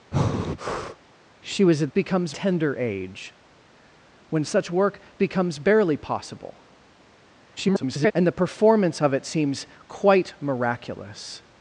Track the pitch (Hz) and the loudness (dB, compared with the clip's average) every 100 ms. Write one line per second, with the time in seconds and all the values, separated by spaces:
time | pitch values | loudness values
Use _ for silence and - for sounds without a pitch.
0 | _ - - - - - - - - - | _ -2 0 -2 -6 -8 -8 -8 -10 -16
1 | _ _ _ _ - - 190 151 151 196 | _ _ _ _ -8 2 4 4 2 -2
2 | - 190 175 135 196 180 156 123 123 98 | 0 0 -2 -2 0 0 0 -2 -4 -4
3 | 92 98 - - _ _ _ _ - _ | -8 -12 -18 -20 _ _ _ _ -20 _
4 | - - - 160 143 202 175 175 196 - | -20 -20 -4 -4 0 -2 0 0 0 -2
5 | - - 196 190 180 147 170 220 185 143 | -20 -2 0 0 -2 0 4 4 4 0
6 | - 120 - 107 - - - _ _ _ | -2 -8 -8 -14 -16 -18 -20 _ _ _
7 | _ _ _ _ _ - 196 196 131 135 | _ _ _ _ _ -4 0 0 -2 0
8 | 180 175 175 - 180 - 214 220 180 - | 2 4 2 2 -4 4 4 6 2 2
9 | 147 135 - 165 143 131 - - - - | 0 0 -2 -2 0 -2 -10 -20 -20 2
10 | 202 196 - - 143 127 120 123 - 95 | 4 4 2 -6 -4 -2 -2 -2 -8 -12
11 | 98 107 - - - _ | -14 -16 -16 -18 -20 _